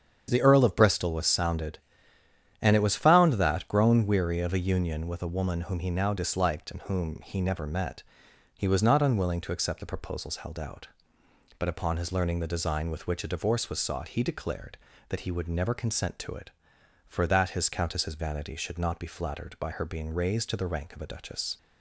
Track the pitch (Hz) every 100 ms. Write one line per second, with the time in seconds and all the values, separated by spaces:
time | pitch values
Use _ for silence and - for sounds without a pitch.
0 | _ _ - 123 135 139 120 - 107 -
1 | 87 80 - - 85 80 78 - _ _
2 | _ _ _ _ _ _ 110 107 101 -
3 | 151 175 170 110 82 80 - 104 113 117
4 | 101 101 85 85 87 92 90 92 87 78
5 | 85 85 85 90 92 87 87 90 90 87
6 | 101 98 87 - 90 76 - - - 92
7 | 82 76 - 98 92 90 76 85 85 -
8 | - - - _ _ _ 98 95 107 147
9 | 143 110 90 85 - 87 - 80 - -
10 | - 78 78 - - 80 76 - - _
11 | _ _ _ _ _ _ 87 - 85 85
12 | 85 92 87 85 82 85 85 76 82 78
13 | - 87 80 85 104 117 - - - 67
14 | 73 - 131 143 - 64 - - - -
15 | _ 90 92 87 85 85 92 120 117 -
16 | 87 - - - - _ _ _ _ _
17 | _ - 87 95 90 92 - - 85 -
18 | - 78 80 76 73 85 - 85 85 85
19 | 82 - 82 73 - - 80 - 82 80
20 | 78 80 90 113 - 95 90 80 69 76
21 | 78 - - - - - _ _